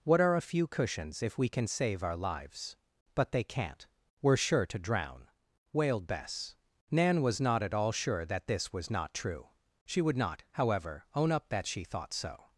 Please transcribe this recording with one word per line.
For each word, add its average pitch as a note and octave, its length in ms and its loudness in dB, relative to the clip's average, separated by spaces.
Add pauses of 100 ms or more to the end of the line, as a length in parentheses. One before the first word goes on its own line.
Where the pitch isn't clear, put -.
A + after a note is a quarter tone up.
"What D#3+ 160 6
are F3+ 160 6
a E3 60 2
few E3+ 260 0
cushions - 540 -2
if A2+ 160 -2
we B2+ 100 2
can A#2 200 0
save G#2 340 -2
our F2 140 -2
lives?" E2+ 600 -6 (380)
"But - 180 2
they A#2+ 120 0
can't! - 440 -6 (340)
We're C3+ 160 6
sure A#2+ 280 2
to G#2+ 140 -8
drown!" D#2+ 480 -4 (460)
wailed C3 340 0
Bess. - 480 -6 (340)
Nan E3+ 320 4
was B2 180 2
not A#2+ 220 2
at G2+ 120 -2
all G#2+ 180 2
sure F#2 340 -2
that F#2 220 -4
this - 260 -2
was F2+ 160 -6
not F2+ 240 -2
true. E2 360 -6 (360)
She - 160 0
would D#3 160 2
not, F#2+ 260 -2 (100)
however, F2 520 0 (100)
own D#3 160 2
up D#3 180 -2
that G2+ 180 -2
she F#2+ 160 -6
thought - 300 -8
so. - 320 -8 (140)